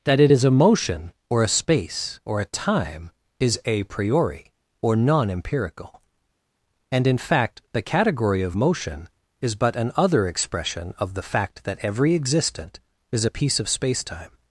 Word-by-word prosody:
That 140 -1 +4
it 145 -1 +9
is 140 -2 +6
a 135 - +6
motion 130 - +4 0.2
or 115 -1 +2
a 110 - +1
space - - 0
or 105 -1 -3
a 100 - -2
time 85 -1 -3 0.3
is 120 -3 +2
a 110 -4 0
priori 100 +1 -2 0.3
or 115 -1 +2
non 130 +1 +3
empirical; 95 - -6 0.9
and 130 0 +2
in 130 -1 +4
fact - - 0
the - - -4
category 100 -5 +1
of 90 +1 -4
motion 90 - -2 0.3
is 120 -4 -1
but 120 +3 0
an 120 +1 -2
other 165 - +4
expression 85 0 -4
of 95 -2 -5
the 95 - -8
fact - - -3
that 100 +3 -7
every 135 +11 +2
existent 155 +1 -1 0.3
is 115 -2 0
a 115 - -1
piece 140 -3 +1
of 110 - -5
Space 130 -3 0
Time." - - -12
115 Hz, 170 wpm, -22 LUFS, 95-135 Hz, 0.9 s, it